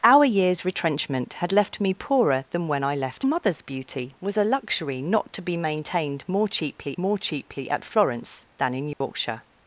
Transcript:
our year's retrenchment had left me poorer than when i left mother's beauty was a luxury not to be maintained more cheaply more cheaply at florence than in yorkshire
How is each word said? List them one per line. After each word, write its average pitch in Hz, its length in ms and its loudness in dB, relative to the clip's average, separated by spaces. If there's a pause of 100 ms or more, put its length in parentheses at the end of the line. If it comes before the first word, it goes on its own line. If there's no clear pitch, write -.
our 277 220 8
year's 185 400 2
retrenchment 143 680 -2
had 175 180 -2
left 196 280 2
me 190 140 0
poorer 170 560 2
than 170 180 -2
when 143 160 0
i 139 120 0
left 135 300 -4
mother's 269 360 0
beauty 131 600 -8
was 196 160 -2
a 208 80 4
luxury 170 560 -2
not 180 320 0
to - 80 -6
be 175 160 -4
maintained 156 720 -2
more 202 200 0
cheaply - 500 -4
more 196 200 0
cheaply 139 520 -6
at - 160 -2
florence 123 640 0 (120)
than 131 180 0
in 143 120 -4
yorkshire 120 540 -4 (240)